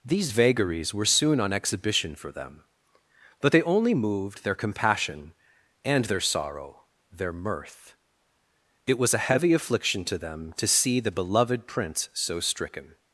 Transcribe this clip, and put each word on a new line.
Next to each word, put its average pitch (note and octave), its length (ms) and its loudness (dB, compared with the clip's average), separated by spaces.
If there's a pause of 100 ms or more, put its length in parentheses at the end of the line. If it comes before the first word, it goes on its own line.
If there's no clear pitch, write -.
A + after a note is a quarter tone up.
These D#3+ 280 -2
'vagaries' G#2 640 2
were G#2 120 -2
soon D3 360 4
on G2 120 0
exhibition G2 640 -2
for D2+ 160 -14
them; C#2 340 -14 (760)
but C#3+ 120 4
they D#3+ 120 8
only G#3+ 320 2
moved G2+ 500 -2
their G2+ 100 0
compassion G2+ 800 -2 (500)
and C3 220 2
their G2 160 -2
sorrow, C#2+ 680 -4 (240)
their F2 220 -6
mirth. F2 600 -8 (920)
It C3 120 2
was A#2+ 160 2
a A2 40 0
heavy D3+ 340 2
affliction A2 520 0
to F#2 140 -4
them D#2+ 380 -10
to A2 100 -2
see B2 340 2
the A2 100 -2
beloved A2+ 560 0
prince F2 460 -4
so E2+ 280 -4
stricken. - 560 -6 (160)